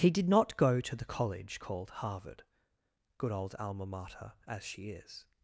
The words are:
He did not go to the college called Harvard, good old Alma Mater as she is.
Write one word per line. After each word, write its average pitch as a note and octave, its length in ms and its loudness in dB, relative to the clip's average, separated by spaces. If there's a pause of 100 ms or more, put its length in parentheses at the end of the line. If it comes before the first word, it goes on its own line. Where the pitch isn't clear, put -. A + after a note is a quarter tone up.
He F3 80 10
did F3+ 180 2
not G3+ 300 6
go B2+ 240 6
to - 140 -6
the - 100 -8
college F#2+ 540 -4
called F#2 320 -6 (100)
Harvard, G2+ 400 -6 (760)
good A#2+ 120 0
old G2 280 -2
Alma G2 260 -4
Mater F#2+ 480 -10 (140)
as G#2 160 -8
she - 280 -10
is. - 340 -14 (180)